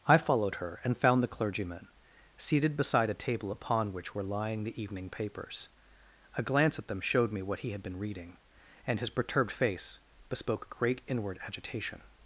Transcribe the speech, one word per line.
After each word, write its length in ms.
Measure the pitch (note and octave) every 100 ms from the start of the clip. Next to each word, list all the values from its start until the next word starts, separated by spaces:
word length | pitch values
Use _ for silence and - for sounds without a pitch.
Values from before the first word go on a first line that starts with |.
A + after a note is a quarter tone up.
| -
I 100 | D#3+
followed 380 | - B2+ G#2
her 240 | - F2 -
and 140 | B2 A#2+
found 240 | B2+ B2+
the 60 | A#2+
clergyman 600 | - G#2+ F#2+ F2+ F2 - - - - -
seated 400 | - - D3 D3+
beside 360 | D3 - B2+ A2
a 120 | G2+
table 280 | - A2+ G2
upon 420 | G#2+ - A2+ G#2
which 220 | F#2 -
were 80 | G#2
lying 400 | G2 G2+ G#2+ A2
the 180 | G#2+ -
evening 300 | G#2 G2 F#2
papers. 580 | - G#2+ - - - - - - - - - - -
A 60 |
glance 360 | A#2 C3+ D#3 -
at 80 | -
them 140 | G2
showed 300 | - C3 A#2
me 120 | G#2
what 160 | F#2+ F#2+
he 120 | B2
had 120 | G2+
been 160 | F#2+ F#2
reading, 380 | G#2 F#2+ E2+ - _ - - - -
and 120 | G#2+
his 120 | A#2+
perturbed 400 | - A#2 D3 A2+
face 480 | - A#2+ F2+ - - _ - -
bespoke 460 | C3 - G#2+ -
great 260 | - A#2+ B2+
inward 320 | - B2 G2+ F2+
agitation. 580 | - - - A2+ - - - -